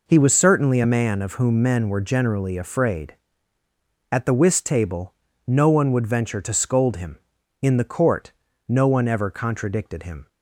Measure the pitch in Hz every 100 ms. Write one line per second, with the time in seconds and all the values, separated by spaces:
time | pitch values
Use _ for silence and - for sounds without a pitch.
0 | _ 165 135 - 180 160 139 127 117 120
1 | 117 101 98 - 123 113 127 123 107 101
2 | 98 131 120 104 95 90 87 - 123 85
3 | 73 - _ _ _ _ _ _ _ _
4 | _ 127 - 123 180 - - 131 104 87
5 | 92 _ _ _ - 131 151 156 143 123
6 | 110 120 113 104 104 104 - 131 131 90
7 | 87 71 _ _ _ _ 135 127 117 -
8 | 165 101 - _ _ _ - 123 135 131
9 | 120 113 101 - 117 110 107 107 - 85
10 | 87 76 67 _